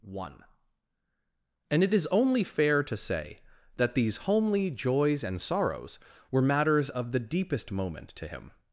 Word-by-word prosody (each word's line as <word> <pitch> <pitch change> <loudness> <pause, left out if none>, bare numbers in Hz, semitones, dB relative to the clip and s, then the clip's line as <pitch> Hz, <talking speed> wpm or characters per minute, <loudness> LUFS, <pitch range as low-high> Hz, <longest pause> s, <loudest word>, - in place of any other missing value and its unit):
One'' 95 -7 -12 1.3
And 155 +5 +4
it 195 +2 +2
is 190 -8 +3
only 245 +5 +3
fair 150 -4 +2
to 135 -6 -6
say - - -5 0.3
that 120 -1 +1
these 115 -6 0
homely 200 -2 +1
joys 145 +2 +1
and 90 -1 -5
sorrows - - -2 0.3
were 130 - +3
matters 145 +1 +3
of 125 -3 -6
the 130 - +1
deepest 145 - -3
moment 95 -5 -6
to - - -11
him. - - -14
145 Hz, 150 wpm, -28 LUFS, 120-180 Hz, 1.3 s, And